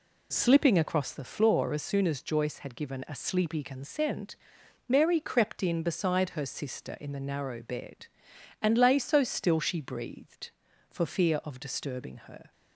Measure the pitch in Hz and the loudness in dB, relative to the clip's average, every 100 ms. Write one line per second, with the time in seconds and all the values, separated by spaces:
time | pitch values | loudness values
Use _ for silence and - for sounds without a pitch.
0 | _ _ _ - - 277 277 185 151 147 | _ _ _ 0 6 6 8 4 2 0
1 | - - 127 - 220 165 139 147 - 202 | -2 -10 -12 2 4 4 0 -2 0 2
2 | 185 143 - 151 151 - 135 123 143 135 | 2 0 -2 0 0 -4 -12 -8 -6 -4
3 | - 143 - 185 175 156 139 131 143 - | -6 -8 -2 0 0 -2 -6 -10 -8 -2
4 | 302 175 208 - - - - _ - 262 | -2 -2 -8 -14 -20 -20 -20 _ 0 4
5 | 330 339 - - 208 - 180 165 165 - | 4 2 2 0 0 0 0 0 -2 -2
6 | 180 180 185 - 139 - 139 - - - | 0 2 0 -2 -6 -6 -8 -8 -10 -8
7 | 143 139 139 143 139 120 120 123 - - | -6 -6 -4 -4 -4 -6 -6 -8 -8 -16
8 | - _ - - - - 214 226 247 277 | -20 _ -20 -20 -20 -2 2 6 6 4
9 | - 294 254 - 180 160 - 170 135 127 | 4 2 2 0 2 2 0 -4 -6 -6
10 | 113 - - _ - _ _ _ _ - | -6 -10 -16 _ -18 _ _ _ _ -4
11 | 165 - 170 156 151 127 - - 143 127 | -2 2 2 2 -2 -10 -10 -6 -4 -6
12 | 131 127 - - - _ _ | -8 -12 -14 -16 -18 _ _